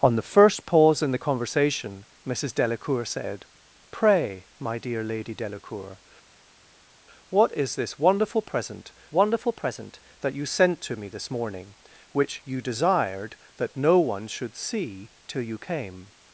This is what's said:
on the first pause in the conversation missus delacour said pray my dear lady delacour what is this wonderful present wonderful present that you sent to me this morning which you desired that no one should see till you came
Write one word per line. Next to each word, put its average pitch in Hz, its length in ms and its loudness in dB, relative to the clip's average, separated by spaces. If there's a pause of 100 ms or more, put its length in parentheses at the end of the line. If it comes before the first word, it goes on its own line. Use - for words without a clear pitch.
on 123 120 6
the 110 80 0
first - 420 6
pause 156 380 6
in 139 80 0
the 127 80 0
conversation 120 840 -2 (200)
missus 131 260 -4
delacour 120 540 -2
said 104 400 -8 (460)
pray 139 560 2 (100)
my 117 220 -4
dear 113 240 -4
lady 110 320 -6
delacour 101 640 -10 (1300)
what 214 240 4
is 139 220 -2
this - 240 -6
wonderful 196 420 2
present - 500 -6 (220)
wonderful 214 400 2
present 113 460 -8 (220)
that 139 140 -2
you 143 100 -6
sent 180 360 2
to 120 160 -6
me 101 120 -10
this 101 220 -12
morning 104 460 -6 (340)
which - 340 -2
you 131 160 -6
desired 113 760 -2 (220)
that 120 180 -4
no 165 240 6
one 110 260 -2
should - 300 -8
see 110 540 -8 (180)
till 131 140 -6
you 113 140 -6
came 101 520 -8 (240)